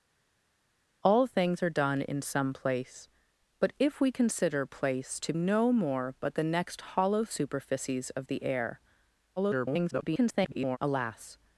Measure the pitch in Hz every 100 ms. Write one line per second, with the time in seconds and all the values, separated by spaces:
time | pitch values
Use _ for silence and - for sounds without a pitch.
0 | _ _ _ _ _ _ _ _ _ _
1 | 190 220 262 - 180 175 180 156 139 139
2 | - 143 - 143 135 131 135 127 127 -
3 | - _ _ _ _ _ 190 - 285 -
4 | 269 - 233 - 175 143 131 - 139 131
5 | - - - 160 175 214 233 247 156 131
6 | 127 - 143 - 160 170 175 - - -
7 | 190 208 226 - - 139 - 135 - 127
8 | 127 - 135 139 143 127 117 - _ _
9 | _ _ _ - 202 131 123 160 175 -
10 | - 160 240 - 185 - 131 127 147 139
11 | 117 - - - _